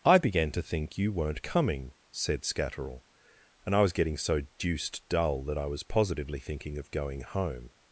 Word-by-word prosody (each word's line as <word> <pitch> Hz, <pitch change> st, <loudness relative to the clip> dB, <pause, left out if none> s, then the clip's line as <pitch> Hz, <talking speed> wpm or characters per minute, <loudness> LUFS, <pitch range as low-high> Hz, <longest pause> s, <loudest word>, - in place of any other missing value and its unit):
'I 180 Hz, +2 st, +11 dB
began 95 Hz, -, +3 dB
to -, -, -1 dB
think 80 Hz, -1 st, -4 dB
you 100 Hz, +2 st, +2 dB
weren't 80 Hz, -5 st, -2 dB
coming,' 65 Hz, -2 st, +1 dB, 0.2 s
said -, -, -1 dB
Scatterall, 65 Hz, -1 st, -3 dB, 0.6 s
'and 100 Hz, -, +2 dB
I 105 Hz, -, +8 dB
was 100 Hz, -4 st, +5 dB
getting 80 Hz, -3 st, +1 dB
so 75 Hz, -, +1 dB
deuced 85 Hz, -3 st, -2 dB
dull 75 Hz, -6 st, +2 dB
that 75 Hz, +1 st, -3 dB
I 70 Hz, -, -2 dB
was 70 Hz, 0 st, -4 dB
positively 90 Hz, -9 st, 0 dB
thinking 75 Hz, 0 st, -7 dB
of 70 Hz, -, -9 dB
going 70 Hz, -2 st, -4 dB
home.' 65 Hz, -7 st, -4 dB
75 Hz, 180 wpm, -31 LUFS, 70-90 Hz, 0.6 s, I